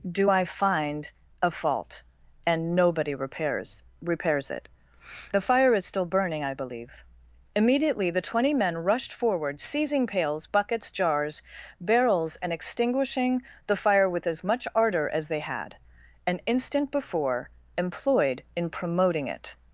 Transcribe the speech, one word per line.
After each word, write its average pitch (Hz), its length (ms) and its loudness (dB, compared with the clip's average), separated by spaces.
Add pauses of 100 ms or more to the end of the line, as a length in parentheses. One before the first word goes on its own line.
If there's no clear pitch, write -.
(100)
do 196 200 4
I 185 160 4
find 151 640 -2 (300)
a 175 100 2
fault, - 520 -2 (420)
and 165 280 0
nobody 165 400 2
repairs 135 720 -4 (180)
repairs 160 480 0
it? - 160 -8 (680)
The 196 80 4
fire 254 320 4
is 196 120 2
still 185 200 -2
burning, 170 360 -2
I 139 120 -2
believe." 123 500 -10 (500)
Immediately 240 580 2
the 175 120 0
twenty 262 300 2
men 185 240 2
rushed 196 340 0
forward, 156 480 -2
seizing 285 480 0
pails, 156 400 -2
buckets, 208 420 0
jars, 151 520 0 (400)
barrels, 202 560 2
and 170 160 -4
extinguishing 254 880 0 (240)
the 208 100 2
fire 196 320 4
with 175 180 -2
as 165 160 -2
much 226 320 -2
ardor 202 360 2
as 156 180 -2
they 156 120 -2
had, 135 360 -8 (500)
an 180 200 -2
instant 269 460 0
before, 139 580 -2 (260)
employed 180 680 0 (140)
in 170 140 -2
promoting 170 580 0
it. - 260 -10 (200)